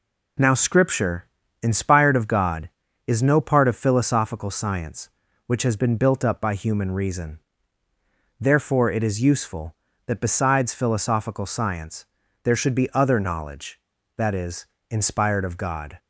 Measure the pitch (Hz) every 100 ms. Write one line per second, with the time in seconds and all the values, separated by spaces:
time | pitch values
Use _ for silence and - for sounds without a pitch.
0 | _ _ _ - 135 131 - 180 180 -
1 | 95 87 - _ _ _ 117 107 - 147
2 | 147 131 107 107 90 80 80 _ _ _
3 | - 113 131 156 - 147 131 110 139 127
4 | 113 120 110 113 101 - 107 92 80 -
5 | - _ _ _ - 120 131 104 123 113
6 | 135 131 120 - 110 101 113 104 95 95
7 | 98 90 80 78 _ _ _ _ _ _
8 | _ _ _ _ 131 147 - 131 117 104
9 | 113 101 135 143 - 85 80 _ _ _
10 | - 110 117 - 135 135 123 - 123 107
11 | - 110 113 107 98 - 110 87 80 -
12 | _ _ _ _ 117 120 143 123 127 131
13 | 135 120 92 82 76 71 - - _ _
14 | _ - 110 98 87 87 - _ _ 110
15 | - - 104 101 92 87 95 80 73 -